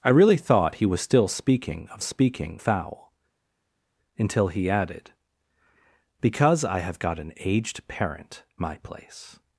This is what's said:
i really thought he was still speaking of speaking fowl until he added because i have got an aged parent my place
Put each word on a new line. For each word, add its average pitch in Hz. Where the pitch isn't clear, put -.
i 131
really 180
thought 101
he 113
was 90
still 117
speaking -
of -
speaking 101
fowl -
until 104
he 90
added 90
because 147
i 92
have 87
got 82
an 78
aged 107
parent -
my 78
place -